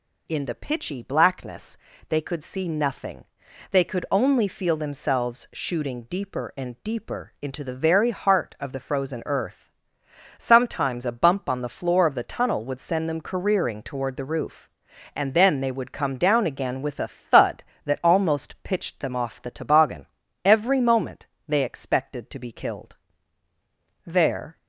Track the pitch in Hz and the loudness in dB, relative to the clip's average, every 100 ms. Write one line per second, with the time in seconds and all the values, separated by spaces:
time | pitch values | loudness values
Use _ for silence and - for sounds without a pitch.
0 | _ _ - 156 135 117 - - - 135 | _ _ -6 -4 -4 -6 -4 -4 -4 -8
1 | 117 147 175 - 110 87 - - _ - | -2 4 4 2 -12 -12 -14 -18 _ -20
2 | - 156 156 165 - 196 180 156 147 - | -2 -2 -2 -6 -4 -4 -2 0 -2 -2
3 | 98 67 - _ _ - - 190 175 185 | -12 -12 -18 _ _ -20 0 2 2 -2
4 | - 196 269 269 202 - 180 156 151 139 | 0 2 4 2 0 0 0 0 -2 -2
5 | - 131 123 120 - - - 170 139 123 | 0 0 0 -4 -12 -8 -4 -2 -2 -6
6 | 113 185 202 147 120 - 127 120 - 226 | -6 -6 -4 -6 -6 -6 -8 -6 -6 -6
7 | - 104 85 _ 143 135 131 127 156 185 | -4 -8 -8 _ -10 -6 -8 0 4 4
8 | 233 196 - 185 - - 135 131 - 139 | 2 0 2 2 0 -8 -8 -8 -2 -2
9 | 135 123 - 139 98 - _ _ _ _ | -2 -6 -4 -4 -4 -10 _ _ _ _
10 | _ - - - - 233 247 - 139 120 | _ -20 -20 -14 4 6 6 -2 -2 0
11 | 123 117 175 190 - 127 123 - 175 180 | -4 4 4 4 -2 -4 -4 -2 2 4
12 | 165 135 - - 240 127 120 131 - 160 | 4 0 -8 -2 0 0 -4 -6 -4 -2
13 | 160 160 - 185 196 208 135 107 - 139 | -2 -6 -6 -4 0 0 0 -4 -8 -4
14 | 135 131 135 160 131 - _ _ _ - | -4 -4 -4 -4 -4 -8 _ _ _ -20
15 | - - 139 135 190 143 135 127 127 - | -14 -6 -4 2 4 4 -2 -4 -8 -4
16 | 143 127 180 233 190 135 127 131 143 - | -4 2 2 2 0 -2 -4 -4 -6 -4
17 | 113 - _ 240 101 - - _ - 143 | -8 -8 _ 6 6 0 -18 _ -4 0
18 | 170 190 185 147 - - - 185 - _ | 2 2 2 0 -4 -14 -6 -4 -4 _
19 | 135 127 120 - 120 - 123 151 147 80 | -4 -2 -4 -6 -12 -10 4 4 4 0
20 | 67 _ _ _ 190 214 226 269 240 233 | -14 _ _ _ 4 4 4 2 4 2
21 | 127 - - _ - 147 127 - - 143 | 0 -10 -20 _ -2 0 0 -4 -2 -2
22 | - 123 117 123 120 - 120 101 - - | -2 -12 -10 -10 -10 -6 -6 -6 -12 -20
23 | _ _ _ _ _ _ _ _ _ _ | _ _ _ _ _ _ _ _ _ _
24 | - 175 151 95 147 - | -2 2 2 0 -10 -16